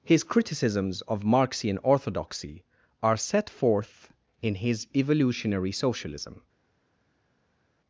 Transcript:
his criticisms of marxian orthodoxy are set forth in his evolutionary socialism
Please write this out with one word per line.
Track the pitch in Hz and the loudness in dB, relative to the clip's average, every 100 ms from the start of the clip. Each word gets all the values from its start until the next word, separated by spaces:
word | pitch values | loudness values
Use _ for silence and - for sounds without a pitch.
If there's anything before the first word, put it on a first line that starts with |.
his | - 160 | 4 2
criticisms | - 233 226 143 120 101 95 90 | 4 0 0 -2 0 0 -2 -6
of | - 107 | -6 -2
marxian | 104 123 131 - 110 95 | 2 4 2 0 -2 0
orthodoxy | 127 139 - 90 78 - 76 78 _ _ _ _ | 2 2 0 -6 -8 -12 -12 -16 _ _ _ _
are | 113 110 | 0 0
set | - 202 208 | 0 -2 -2
forth | - 127 104 107 - - _ _ _ | 0 2 2 -2 -18 -20 _ _ _
in | 113 | -4
his | 95 120 113 - | -2 -2 -2 -2
evolutionary | 139 135 151 131 120 110 98 92 | -2 2 2 2 0 -2 -2 -2
socialism | 95 131 - - 71 - - _ _ _ _ _ _ _ _ _ _ _ _ _ _ | -2 -2 -2 -8 -12 -14 -18 _ _ _ _ _ _ _ _ _ _ _ _ _ _